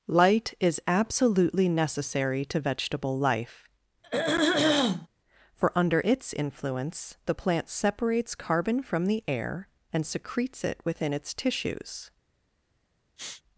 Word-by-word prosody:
Light 185 +7 +5
is 175 -5 +2
absolutely 190 -2 +3
necessary 140 -4 0
to 165 - -2
vegetable 135 -1 -2
life, 120 -4 -1 1.8
for - - +1
under 175 -2 +3
its 255 +6 0
influence 140 +1 -5
the 170 - 0
plant 170 -4 -1
separates 230 +3 0
carbon 225 +11 0
from 175 -6 -1
the 220 +3 0
air 145 +7 -4 0.2
and 160 -2 0
secretes 245 - -4
it - - -4
within 165 -3 -2
its 145 - -5
tissues. 260 0 -4
170 Hz, 105 wpm, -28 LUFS, 145-205 Hz, 1.8 s, Light